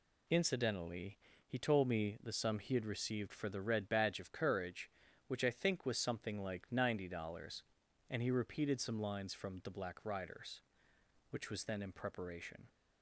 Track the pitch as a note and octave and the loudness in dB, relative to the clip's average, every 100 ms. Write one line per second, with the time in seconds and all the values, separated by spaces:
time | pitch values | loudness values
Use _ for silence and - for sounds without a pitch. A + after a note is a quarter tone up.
0 | _ _ _ E3+ E3 B2+ A#2 G2 E2+ F2 | _ _ _ 2 4 4 2 2 -2 -4
1 | F#2+ - - - _ C3 - D3 B2+ A2+ | -6 -10 -20 -20 _ -4 6 6 8 4
2 | G#2 G#2+ A#2 - A2+ G#2+ - B2+ G#2+ G2 | 2 -2 -6 0 0 0 2 0 2 -4
3 | - G#2+ G2+ - G#2 G2 G2+ A2 G2 A2 | -2 -4 -4 -4 -4 -2 2 2 4 4
4 | G#2+ F#2+ F#2+ - D#3 G#2 F2+ - - _ | 4 0 -10 0 2 2 0 -8 -14 _
5 | - - _ B2+ B2+ - G3 F#3 C3 A#2 | -20 -20 _ 0 0 2 0 2 0 0
6 | - A#2 - G#2 F#2+ F#2 - B2 B2 A2 | 0 0 -2 -2 -2 -4 0 4 4 2
7 | F#2 F2 D#2+ E2+ D#2 - - _ _ _ | -2 -4 -4 -6 -8 -12 -14 _ _ _
8 | _ A#2+ B2 B2+ A2+ - C#3+ C3 - A2 | _ -2 2 2 0 0 0 0 0 -2
9 | G#2 G2+ F#2+ - G2 F#2+ G2 F#2+ F2+ F2 | -2 -2 -4 -6 -8 -8 -8 -6 -6 -6
10 | A2 G2 F2 - - - _ _ _ _ | -4 -4 -4 -10 -12 -14 _ _ _ _
11 | _ _ _ B2+ - G#2 - G#2 G2 - | _ _ _ -8 -6 -6 -4 -4 -4 -4
12 | G2+ - F2+ E2+ - - - _ _ _ | -6 -4 -6 -6 -10 -14 -20 _ _ _